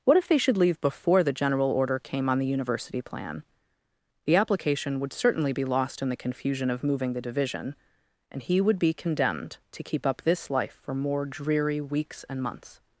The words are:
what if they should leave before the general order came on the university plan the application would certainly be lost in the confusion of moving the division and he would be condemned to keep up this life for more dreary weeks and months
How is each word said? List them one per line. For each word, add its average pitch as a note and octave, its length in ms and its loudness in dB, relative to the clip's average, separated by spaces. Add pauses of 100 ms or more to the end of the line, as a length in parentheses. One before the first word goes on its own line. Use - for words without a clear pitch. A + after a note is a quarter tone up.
what D4 140 6
if F4+ 100 2
they D4+ 120 4
should A#3+ 180 2
leave F3+ 240 4
before E3+ 420 4
the D3 100 2
general C3+ 360 2
order C3 300 0
came C3+ 280 -4
on C3 120 2
the C3+ 80 0
university B2+ 560 -2
plan F#2 400 -10 (800)
the D#3 100 4
application D3+ 640 0
would C#3 140 -4
certainly D3+ 400 0
be C3+ 120 -2
lost C3 360 -2
in C3+ 80 0
the B2+ 80 -2
confusion C3 540 -2
of B2+ 120 -4
moving C3 300 0
the B2 80 -4
division B2 540 -4 (560)
and C3+ 100 -8
he F3+ 200 2
would G3 180 2
be D#3+ 140 2
condemned C3 640 -2 (160)
to - 100 -12
keep - 240 -2
up C3+ 160 -2
this E3+ 260 0
life B2+ 320 -2
for C3+ 140 -6
more C#3+ 300 -2
dreary D3 560 0
weeks C#3+ 480 -4
and C3 120 -4
months - 400 -8 (180)